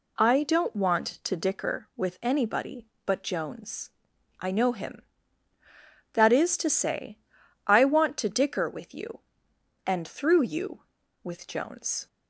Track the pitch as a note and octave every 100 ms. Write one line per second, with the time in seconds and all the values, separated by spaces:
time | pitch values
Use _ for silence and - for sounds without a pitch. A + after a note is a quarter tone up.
0 | _ - A3 C4+ D4 E4 F4 G3+ F#3+ E3+
1 | - - - E3+ F#3 G3 - - - -
2 | F#3 - A#3+ C#4+ A3 C#3 - A#3+ - _
3 | - F#3+ - F3 D#3 - G#3+ - - _
4 | _ _ _ _ F#3 F#3+ B3 A3 - -
5 | _ _ _ _ _ _ _ - - _
6 | _ - A3 B3+ E4+ - D#4 - E3 -
7 | - - _ _ _ _ - G#3+ C4+ D4+
8 | D#4 - G3+ - C#4 - D#3+ - E3+ -
9 | - - _ _ _ _ _ _ - F#3
10 | D#3+ - C#4+ F4 G#3+ D3+ - - _ _
11 | _ _ - E3+ - - - - - -
12 | - _